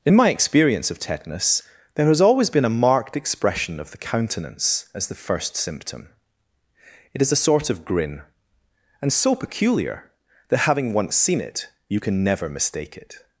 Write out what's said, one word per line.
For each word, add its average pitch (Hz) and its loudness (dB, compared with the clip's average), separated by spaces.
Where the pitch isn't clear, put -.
In 175 6
my 233 6
experience 143 2
of - -6
tetanus - -4
there 151 2
has 156 4
always 240 4
been 139 2
a 117 0
marked 120 2
expression 95 -4
of 76 -12
the - -20
countenance - -4
as 101 -6
the - -10
first - -6
symptom. - -8
It 135 -2
is 135 4
a 147 2
sort 151 2
of 90 -6
grin, 76 -4
and 139 0
so 262 4
peculiar, 151 -2
that 123 2
having 139 2
once 107 0
seen 180 2
it - -8
you 104 -2
can 95 0
never 95 0
mistake 73 -6
it. - -20